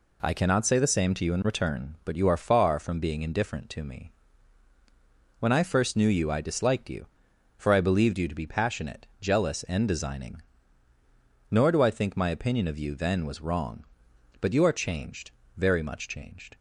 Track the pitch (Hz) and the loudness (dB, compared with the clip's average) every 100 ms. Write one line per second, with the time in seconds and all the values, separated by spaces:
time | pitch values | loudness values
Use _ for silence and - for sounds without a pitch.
0 | _ _ 80 85 92 98 - 127 135 - | _ _ -4 0 2 2 2 2 2 2
1 | 92 92 85 87 104 - 82 67 69 80 | 0 0 0 0 -2 0 -2 -2 -8 -10
2 | - 80 95 85 - 120 92 76 - 85 | -8 0 2 2 2 4 4 2 -2 -2
3 | 80 78 80 90 104 73 - - 71 64 | -2 -2 -2 -2 -2 -6 -10 -10 -10 -12
4 | 78 _ _ _ _ _ _ _ _ _ | -18 _ _ _ _ _ _ _ _ _
5 | _ _ _ _ 117 139 180 131 120 110 | _ _ _ _ 2 2 2 2 2 2
6 | 107 92 78 76 76 - 117 131 - 58 | 2 2 0 -2 -4 -2 0 0 -4 -14
7 | - _ _ _ _ _ 104 101 92 95 | -14 _ _ _ _ _ 4 4 6 4
8 | 113 95 85 76 80 - 117 - - - | 4 2 -4 -4 -6 -2 -2 -4 -10 -10
9 | - _ 98 101 85 73 - 92 113 80 | -20 _ 0 2 2 -4 -4 0 0 0
10 | 71 69 60 - - _ _ _ _ _ | -2 -8 -12 -16 -20 _ _ _ _ _
11 | _ _ _ _ _ 107 147 170 120 - | _ _ _ _ _ 4 4 6 4 2
12 | 101 95 87 82 120 123 85 76 73 71 | -2 0 0 0 -2 0 -2 -2 -6 -2
13 | 80 95 76 69 78 87 65 55 - _ | 0 0 -2 -6 -4 -2 -4 -10 -20 _
14 | _ _ _ _ 101 127 175 - - 80 | _ _ _ _ -2 2 2 2 -4 -6
15 | 62 - - _ _ - 95 87 76 - | -8 -14 -18 _ _ 0 2 2 0 -8
16 | - - - 90 - - | -10 -12 -14 -18 -20 -20